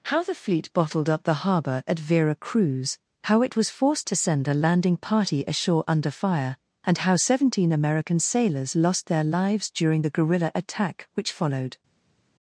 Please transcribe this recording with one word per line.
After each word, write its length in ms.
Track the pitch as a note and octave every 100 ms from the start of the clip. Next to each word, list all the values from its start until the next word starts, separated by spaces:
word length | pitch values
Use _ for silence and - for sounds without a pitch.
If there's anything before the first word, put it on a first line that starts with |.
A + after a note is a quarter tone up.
How 180 | - D4+
the 120 | F4+
fleet 380 | F4 - E3 -
bottled 360 | F3+ D#3 D#3+ D3+
up 140 | D#3
the 220 | - D3+
harbor 380 | F#3 F3+ C#3 C3 -
at 120 | E3+
Vera 360 | D3+ E3+ D#3
Cruz, 640 | D3+ - A#3 F3 C3 C3+ - _ _
how 180 | - A3
it 120 | B3+
was 140 | A3 G#3+
forced 380 | - C4+ D4+ -
to 80 |
send 320 | F#3+ - D3 C3+
a 60 |
landing 440 | C#3+ D#3+ F3+ F3+ E3+
party 460 | - G#3+ G3 C#3+ -
ashore 380 | D3+ - E3 -
under 240 | D#3+ D3
fire, 460 | - G3 E3 C3 C3+ _ _
and 140 | - E3+
how 180 | F3+
seventeen 560 | F3+ - C4 C4+ G#3+ E3+
American 480 | D#3 D3 D#3 - E3+
sailors 560 | - A#3+ A3+ C#3 C3
lost 300 | E3 E3+ F#3
their 180 | - D#3+
lives 460 | D#3 E3+ G3 G#3+ -
during 320 | - D#3+ D#3+
the 100 | D3+
guerrilla 420 | - D#3 F3+ E3
attack 540 | - - - G3 - -
which 180 | - G3+
followed. 460 | - D#3 C3+ C3 - _ _ _ _ _ _